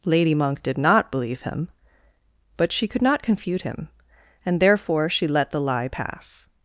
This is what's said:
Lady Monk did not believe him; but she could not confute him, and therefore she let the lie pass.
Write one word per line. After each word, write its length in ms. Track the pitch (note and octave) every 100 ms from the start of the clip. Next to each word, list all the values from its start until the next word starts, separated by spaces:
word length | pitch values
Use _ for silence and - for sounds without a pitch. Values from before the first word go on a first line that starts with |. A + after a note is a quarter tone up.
Lady 280 | F3+ E3 E3
Monk 300 | D3+ C#3+ C#3+
did 160 | - C3
not 340 | D3+ G#3+ -
believe 300 | C3+ A#2 B2
him; 260 | - - F3 _ _ _ _ _ _ _ _ -
but 160 | E3+
she 160 | - G#3+
could 140 | A#3+
not 200 | B3+ D4
confute 400 | - G3+ - F#3
him, 300 | B2+ - D#3 _ _ _ _ _
and 140 | - F3
therefore 500 | F#3 G#3 - D#3 D#3+
she 180 | - D#3+
let 240 | D3 C#3
the 100 | D3+
lie 260 | C#3 B2 B2+
pass. 640 | - - - - - - _